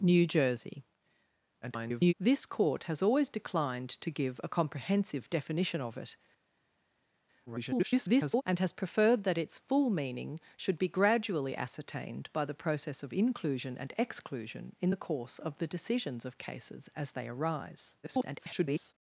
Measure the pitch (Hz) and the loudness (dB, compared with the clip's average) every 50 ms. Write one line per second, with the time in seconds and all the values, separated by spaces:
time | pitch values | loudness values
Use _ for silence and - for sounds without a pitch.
0 | 190 175 180 175 170 165 - 160 135 127 123 117 - - - 143 - _ _ _ | 8 8 8 8 6 6 4 4 4 4 2 -2 -6 -10 -12 -12 -16 _ _ _
1 | _ _ _ _ _ _ _ _ _ _ _ _ - 123 - 117 113 117 123 120 | _ _ _ _ _ _ _ _ _ _ _ _ -12 -8 -6 -6 -4 -2 2 6
2 | 180 175 175 _ 185 226 277 - - - - - 202 156 131 - - - 160 143 | 6 6 6 _ 4 4 4 4 0 -8 0 2 2 2 2 0 -2 -4 -2 2
3 | 190 202 247 294 285 - - 208 - - - 170 147 135 123 123 127 127 - - | 4 4 4 4 2 0 -2 -6 -6 0 0 2 2 2 0 -4 -4 -6 -6 -6
4 | - 170 147 - 139 127 127 - - - - 175 160 147 - 139 - - 196 202 | -6 -6 -2 0 -2 -2 -2 -4 -8 -2 0 0 0 0 -2 -6 0 2 2 2
5 | 196 - - 135 - - - 151 - - 156 165 185 - - 156 131 117 113 131 | 2 0 -4 -8 -4 -2 -2 -2 -2 0 0 0 0 0 -2 -4 -4 -4 -6 -8
6 | 135 - - _ _ _ _ _ _ _ _ _ _ _ _ _ _ _ _ _ | -10 -10 -14 _ _ _ _ _ _ _ _ _ _ _ _ _ _ _ _ _
7 | _ _ _ _ _ _ _ _ _ 123 113 120 117 - 262 240 - - 247 254 | _ _ _ _ _ _ _ _ _ -8 -6 -6 -4 -2 0 0 2 2 2 0
8 | - 180 220 269 156 139 - 254 - 180 185 180 185 175 - - 190 170 - 214 | 4 4 4 4 4 4 2 2 2 2 2 2 2 0 0 -4 -6 -2 2 4
9 | 214 220 247 214 196 190 175 170 160 - - - _ _ 262 285 285 247 202 160 | 6 6 6 4 2 0 0 0 -2 -4 -8 -18 _ _ 2 4 4 4 2 0
10 | 139 131 123 123 127 131 147 165 _ - - - - - 180 147 190 165 - 180 | 0 -2 -4 -6 -6 -6 -8 -10 _ -16 -16 -4 -2 -2 0 2 0 0 2 4
11 | 196 208 226 240 214 - 185 151 135 135 - - 127 123 - - 143 - - 131 | 4 6 4 2 0 0 -2 -2 -2 -2 -2 -4 -6 -6 -6 -12 -10 -8 -8 -8
12 | 127 - 120 135 139 - - 156 147 139 143 - - 165 151 143 - 151 135 - | -6 -6 -8 -8 -10 -6 -4 -2 -2 -2 -4 -4 -2 -2 -2 0 -2 -6 -6 -6
13 | - 127 120 175 214 254 240 - - 156 135 127 - 135 127 - 131 135 - - | -8 -4 0 2 2 2 0 0 0 0 0 0 -2 -6 -6 -6 -8 -6 -2 -2
14 | 247 - - - - - 143 123 110 113 - 117 117 127 - _ 185 180 196 185 | -2 -2 -2 -12 -8 -8 -6 -6 -6 -8 -10 -10 -10 -12 -6 _ 2 2 2 2
15 | - - 160 131 120 127 - - - 165 143 - 170 156 - 175 - - 233 247 | -2 -4 -2 -2 -2 -8 -10 -6 -6 -8 -4 -4 -4 -4 -4 -8 -2 -2 -2 -2
16 | - 147 123 117 - 127 - _ - - - 120 - - - 127 135 - _ 147 | -2 -4 -6 -6 -8 -8 -10 _ -10 -10 -10 -10 -12 -14 -14 -16 -16 -12 _ -6
17 | 147 - _ 131 117 117 120 127 151 165 160 143 85 - - - - - - _ | -6 -6 _ -8 -6 -6 -4 -2 -2 -2 -2 -2 -6 -10 -14 -16 -18 -20 -20 _
18 | - - - 262 - - 165 - - - - - 170 139 143 156 - - _ _ | -14 -4 -2 -2 -2 -2 -8 -10 -10 -8 -2 0 0 0 0 -2 -4 -10 _ _
19 | _ | _